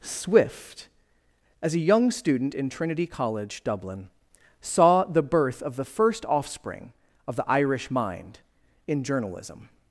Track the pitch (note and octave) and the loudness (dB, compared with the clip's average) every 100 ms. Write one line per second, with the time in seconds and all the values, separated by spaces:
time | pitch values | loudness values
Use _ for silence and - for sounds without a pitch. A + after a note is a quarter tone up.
0 | - - - G#3 A#2+ - - - - _ | -10 -10 4 6 6 -4 -18 -20 -20 _
1 | _ _ _ _ _ _ E3 E3 D#3+ A3 | _ _ _ _ _ _ -4 0 4 4
2 | B3 - E3+ C3 C3+ - C3+ - E3 D#3+ | 4 2 0 2 0 -2 -6 -4 -4 -2
3 | E3+ - A#2+ A2 G#2 - - G2+ F#2+ F#2+ | -4 -2 -4 -2 -6 -6 -4 -4 -6 -12
4 | F#2+ _ _ _ _ _ - - E3+ F3+ | -14 _ _ _ _ _ -4 6 6 6
5 | F#3+ D#3+ C#3+ E3+ C3+ - D#3 B2+ C3+ - | 4 0 2 2 2 -2 -8 -8 -8 0
6 | A3 A3 - D3 C3+ - G#2 - - _ | 0 0 -2 -2 -2 -10 -12 -12 -16 _
7 | _ _ - A#2+ - C#3 C#3 C3 - C3 | _ _ -8 -6 0 2 2 0 -2 -2
8 | G#2+ F2+ F#2 - _ _ _ _ - D3 | -2 -6 -14 -20 _ _ _ _ -6 -4
9 | B2+ C3+ G#2 F2+ - - - _ _ | -2 -4 -4 -8 -14 -18 -20 _ _